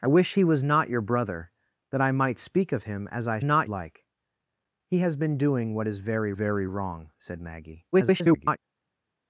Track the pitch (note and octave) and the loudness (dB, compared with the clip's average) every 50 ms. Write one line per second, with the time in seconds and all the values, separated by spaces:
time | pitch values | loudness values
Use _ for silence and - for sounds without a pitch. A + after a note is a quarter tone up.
0 | - B2+ D3 F3+ F3+ - - G3 F#3+ E3 D#3+ C#3 C3+ C#3+ D3 D#3 D3+ - B2 A#2+ | 2 4 4 4 4 4 2 2 4 4 4 2 2 2 2 2 2 0 -2 -2
1 | G#2+ G2 A#2+ B2 A#2+ G2+ F2+ E2+ E2+ - _ _ _ _ _ _ _ _ B2+ C3+ | 0 0 0 0 0 -2 -6 -8 -10 -14 _ _ _ _ _ _ _ _ -2 0
2 | C3+ C3+ C3 C3+ C3+ C3 A2+ - - - _ F3+ G3 - D3 A2+ - G#2+ G#2 G2 | 0 2 2 0 0 0 -2 -6 -8 -2 _ -2 0 0 -2 -4 -4 -6 -8 -6
3 | G2+ - - A#2+ A2+ A#2 A2+ G#2+ C3+ C#3+ D3 D#3 D3 G#2 G#2 F#2+ E2+ D#2 _ - | -8 -8 -8 -6 -4 -4 -4 -2 0 2 2 2 2 0 -6 -8 -8 -10 _ -20
4 | _ _ _ _ _ _ _ _ _ _ _ _ _ _ _ _ _ _ F#3 F3 | _ _ _ _ _ _ _ _ _ _ _ _ _ _ _ _ _ _ -2 0
5 | F3+ F3 D#3 C#3 D#3+ D#3 D3+ C3 C#3+ D3 C#3 B2 A2+ A2+ G#2+ A2 A2 G#2+ G#2 G2 | 0 0 0 0 -2 -2 0 2 2 2 2 2 0 -2 -2 -2 -2 -2 -4 -4
6 | G2 A2 A2 A2 A2 G#2 G2 G2 G#2+ G#2 G#2 G2+ G2 F#2 F#2 G2+ G2 F#2 E2+ E2 | -4 -2 -2 0 0 -2 -2 0 0 0 0 0 -2 -2 -4 -4 -6 -6 -8 -10
7 | D#2+ D#2+ _ _ - - F2+ E2 E2+ E2+ E2 E2 D#2+ D#2+ D#2+ E2 _ _ - F#3+ | -14 -18 _ _ -12 -12 -12 -10 -10 -12 -14 -14 -16 -18 -20 -20 _ _ 2 2
8 | B2 D3 F#3+ - F3 E3 D#3+ - - D#3 C#3 - _ _ _ _ _ _ _ _ | 4 4 2 4 6 4 4 4 2 -4 -4 -4 _ _ _ _ _ _ _ _
9 | _ _ _ _ _ | _ _ _ _ _